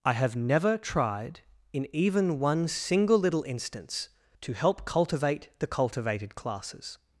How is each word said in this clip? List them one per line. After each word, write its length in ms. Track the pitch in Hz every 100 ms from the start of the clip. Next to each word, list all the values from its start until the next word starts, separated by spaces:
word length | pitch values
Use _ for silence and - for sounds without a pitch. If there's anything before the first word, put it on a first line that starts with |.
I 100 | 135
have 220 | 117 127
never 440 | 120 120 151 202 220
tried, 600 | - 160 117 101 120 170 - - _
in 140 | 139 135
even 460 | 156 196 196 185 147
one 280 | 143 156 165
single 520 | - - 180 208 226
little 240 | 180 165
instance, 640 | 139 120 - 107 85 - - _ _ _
to 120 | -
help 300 | 113 170 202
cultivate 680 | - 165 170 151 143 147 - _
the 80 | -
cultivated 680 | - 127 - 113 107 104
classes. 640 | - 120 101 - - - - _ _